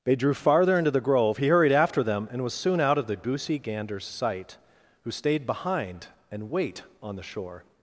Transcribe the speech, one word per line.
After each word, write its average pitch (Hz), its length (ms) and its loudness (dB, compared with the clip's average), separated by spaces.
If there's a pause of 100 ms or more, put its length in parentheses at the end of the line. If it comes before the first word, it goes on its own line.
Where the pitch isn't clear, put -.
They 127 120 4
drew 135 180 2
farther 180 460 4
into 160 120 2
the 131 100 2
grove. 117 360 4
He 135 120 0
hurried 160 240 6
after 151 300 4
them, 107 300 0
and 123 100 -4
was 123 120 -4
soon 180 260 0
out 143 180 2
of 127 80 -4
the 104 100 -4
goosey 139 420 -4
gander's 107 480 -6
sight 98 500 -6 (460)
who 117 80 -8
stayed 147 360 -2
behind 113 640 -6 (220)
and 107 220 -8
wait 151 320 -4 (200)
on 101 140 -8
the 90 60 -12
shore. 90 420 -12 (180)